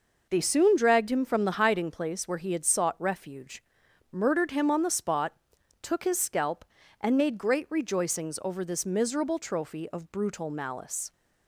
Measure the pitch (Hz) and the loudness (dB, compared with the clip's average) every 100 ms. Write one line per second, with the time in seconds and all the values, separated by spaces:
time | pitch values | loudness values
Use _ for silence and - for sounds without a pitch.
0 | _ _ _ 185 - 285 381 359 233 233 | _ _ _ 0 2 6 6 8 6 6
1 | 220 254 254 226 202 185 220 196 170 - | 4 0 2 2 2 4 2 2 -2 -4
2 | 160 185 - 175 185 170 - - 170 - | -6 -4 -6 -6 -2 -2 0 2 2 0
3 | 185 185 151 139 - - _ _ _ _ | -2 -4 -10 -16 -16 -18 _ _ _ _
4 | _ 180 226 311 349 277 294 302 339 - | _ 0 2 2 0 2 2 2 0 -2
5 | - 151 156 _ _ _ _ _ - 330 | -2 -2 -2 _ _ _ _ _ -6 -2
6 | 370 359 - 175 147 170 - _ - _ | -2 -2 -2 0 -2 -4 -12 _ -20 _
7 | 214 262 294 214 208 277 - 320 240 190 | 0 2 2 0 0 0 0 -4 -2 -2
8 | 175 - 160 151 190 185 175 175 196 190 | 0 -2 -6 -6 -6 -6 -6 -4 -2 0
9 | 233 277 294 330 - 175 151 156 160 175 | 0 -2 -2 -4 -4 -6 -4 -10 -8 -10
10 | 165 196 208 190 160 147 135 127 - - | -8 -4 -4 -4 -6 -6 -6 -8 -8 -8
11 | - _ _ _ | -10 _ _ _